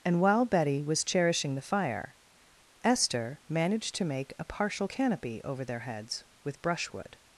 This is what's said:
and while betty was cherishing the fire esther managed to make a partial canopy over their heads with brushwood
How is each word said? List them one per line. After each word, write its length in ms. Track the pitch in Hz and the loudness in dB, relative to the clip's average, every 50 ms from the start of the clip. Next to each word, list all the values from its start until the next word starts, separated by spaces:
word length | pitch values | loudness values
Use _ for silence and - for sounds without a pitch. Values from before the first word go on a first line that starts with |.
| _ | _
and 160 | 180 175 175 | 4 4 6
while 260 | 185 196 202 233 254 | 6 6 6 6 4
betty 360 | 233 214 175 156 147 139 139 | 4 4 4 4 4 2 0
was 220 | 147 147 156 156 - | 0 0 0 0 0
cherishing 520 | - - 185 175 170 165 - - 147 135 | 2 2 4 4 4 2 2 0 -2 -4
the 60 | 135 | -4
fire 540 | - - 196 202 185 135 110 92 - - - - _ _ _ _ - _ - _ _ _ _ _ - | -2 -2 0 0 0 0 -2 -4 -6 -10 -14 -20 _ _ _ _ -20 _ -20 _ _ _ _ _ 2
esther 560 | 220 247 240 - - - 120 113 117 147 - - | 2 4 4 2 0 0 -2 -4 -4 -8 -12 -6
managed 460 | - 156 165 165 175 208 220 - - - | -2 0 2 2 2 0 0 -2 -6 -2
to 100 | - 202 | -2 -2
make 280 | 160 135 131 139 - - - | 0 0 -2 -4 -6 -8 -10
a 60 | 175 | -10
partial 420 | - - - 208 202 - - 202 | -10 -2 -2 -2 -2 0 -2 -4
canopy 560 | 190 - - 269 262 196 - - 123 113 107 | -4 -2 0 0 0 0 0 -4 -6 -6 -6
over 220 | - - 139 127 131 | -6 -6 -6 -4 -4
their 160 | 123 120 117 | -4 -4 -6
heads 420 | 113 127 113 107 110 110 - - - - - _ _ | -6 -6 -8 -8 -8 -8 -10 -10 -10 -16 -20 _ _
with 180 | 143 139 - | -8 -8 -2
brushwood 560 | - 170 170 160 - - - 98 - - - - - - - | -2 -2 -2 -2 -4 -8 -8 -12 -12 -12 -16 -20 -20 -20 -20